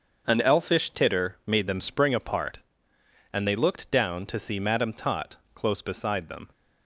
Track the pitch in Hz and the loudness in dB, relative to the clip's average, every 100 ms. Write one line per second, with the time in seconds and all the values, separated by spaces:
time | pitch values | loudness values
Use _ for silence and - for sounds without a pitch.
0 | _ _ - 113 117 156 - 165 - - | _ _ 0 2 6 4 4 0 0 0
1 | 123 92 92 - - 110 98 95 - - | 2 2 -2 -6 0 0 0 -2 -4 0
2 | 143 117 - 95 71 - _ _ _ _ | 2 0 -2 -4 -4 -10 _ _ _ _
3 | _ _ _ 101 101 104 160 - - 131 | _ _ _ -2 0 2 2 0 0 2
4 | 101 87 95 110 - 101 101 117 117 - | 2 -4 -6 -8 -4 -2 0 0 -2 -2
5 | 143 87 - - _ - 110 101 - - | -4 -4 -6 -14 _ -4 -2 -2 -4 -6
6 | 107 101 78 - - _ _ _ | -4 -4 -6 -14 -14 _ _ _